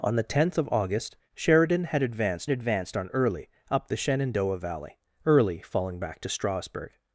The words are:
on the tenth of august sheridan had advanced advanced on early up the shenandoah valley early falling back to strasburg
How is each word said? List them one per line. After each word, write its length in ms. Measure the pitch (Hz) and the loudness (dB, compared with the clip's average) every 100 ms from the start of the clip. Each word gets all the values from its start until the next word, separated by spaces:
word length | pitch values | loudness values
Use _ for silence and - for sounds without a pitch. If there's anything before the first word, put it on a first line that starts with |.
on 120 | 92 | 0
the 80 | 117 | 0
tenth 340 | 110 139 170 170 | 0 0 2 0
of 100 | 143 | 0
august 440 | 113 95 107 - - _ | 0 0 -2 -4 -16 _
sheridan 480 | - - 160 165 175 | -4 4 6 6 2
had 180 | 175 147 | 0 0
advanced 500 | 127 113 104 87 - | 0 0 -2 -2 -4
advanced 480 | 127 117 101 90 104 | -2 0 -2 -2 -6
on 140 | 92 | -2
early 400 | 131 123 82 - _ _ | 2 2 0 -8 _ _
up 200 | 131 - | -4 -2
the 80 | 117 | -4
shenandoah 640 | - 135 135 107 98 95 | 0 0 0 0 0 -2
valley 420 | 87 80 73 - _ _ - | -6 -8 -10 -18 _ _ 4
early 340 | 147 104 82 | 6 6 -2
falling 380 | - - 92 90 | -2 -2 -2 -6
back 220 | 85 80 | -8 -8
to 80 | - | -8
strasburg 640 | - 104 95 - - 78 _ _ | -4 -2 -2 -6 -10 -12 _ _